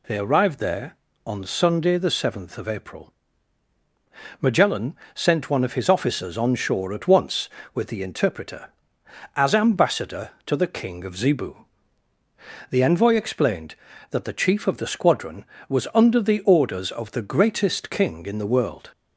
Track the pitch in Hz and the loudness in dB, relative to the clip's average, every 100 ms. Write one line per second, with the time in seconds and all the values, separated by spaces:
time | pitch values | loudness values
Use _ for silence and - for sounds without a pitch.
0 | - 104 101 156 202 143 98 90 127 _ | -4 -4 2 2 2 -2 -4 -4 -8 _
1 | _ _ - 104 - - 175 170 165 180 | _ _ -8 -8 -6 0 2 2 2 0
2 | 180 - 127 101 87 - 95 104 - 80 | 0 -2 -4 -4 -12 -10 -8 -8 -10 -18
3 | - _ _ _ _ _ _ _ _ _ | -20 _ _ _ _ _ _ _ _ _
4 | _ - - - 135 117 202 110 120 - | _ -20 -20 -2 0 4 2 2 -4 -8
5 | - - - 165 - 139 127 - 113 185 | -18 -2 2 2 0 0 0 0 2 2
6 | 143 - 92 85 120 120 - 107 95 107 | 2 -4 -6 -2 0 0 0 -2 -2 -4
7 | - 185 73 - - - - 127 - 104 | 4 4 4 -8 -8 -14 -10 -8 -6 -6
8 | 95 - 196 - - - - _ _ _ | -8 -2 -2 -2 -14 -14 -18 _ _ _
9 | _ - - - 139 208 226 185 143 - | _ -20 -10 0 2 4 2 4 0 0
10 | 90 85 110 _ - 147 175 - 104 87 | -6 -8 -12 _ -6 -2 -2 -4 -10 -8
11 | 92 90 123 143 90 - _ _ _ _ | -10 -2 0 0 -4 -10 _ _ _ _
12 | _ _ _ _ - - - 127 131 170 | _ _ _ _ -20 -20 -2 2 4 4
13 | 233 233 - - 135 87 80 - - - | 4 4 -2 0 0 0 -10 -18 -20 -20
14 | - - - - - 208 - 131 113 - | -6 -6 -4 -2 0 2 -2 -4 -8 2
15 | 175 143 80 90 - - - 131 - 226 | 2 2 -2 -12 -18 -20 -2 -2 2 4
16 | 233 233 208 208 214 175 131 92 95 - | 6 4 2 0 4 4 4 -2 -6 -8
17 | 110 123 101 131 220 - 196 - - - | -6 -6 -2 2 2 2 -2 -2 -8 -2
18 | 175 82 90 107 104 123 101 73 - _ | 0 -2 -8 -6 0 2 0 -6 -18 _
19 | _ | _